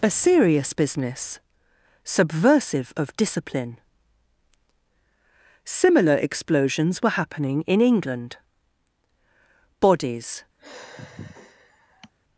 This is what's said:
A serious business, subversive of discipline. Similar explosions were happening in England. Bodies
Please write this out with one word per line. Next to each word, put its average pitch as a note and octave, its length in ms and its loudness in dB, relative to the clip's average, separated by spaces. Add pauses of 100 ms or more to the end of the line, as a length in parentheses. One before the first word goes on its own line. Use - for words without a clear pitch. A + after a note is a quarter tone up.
A G#3+ 60 2
serious F#3 640 2
business, - 680 -6 (640)
subversive E3 920 2
of D3 220 -6
discipline. B2+ 600 -4 (1900)
Similar A3 500 4
explosions D3+ 880 0
were - 160 0
happening D3 480 -4
in G3 160 2
England. C#3 560 0 (1400)
Bodies C#3 600 0 (1900)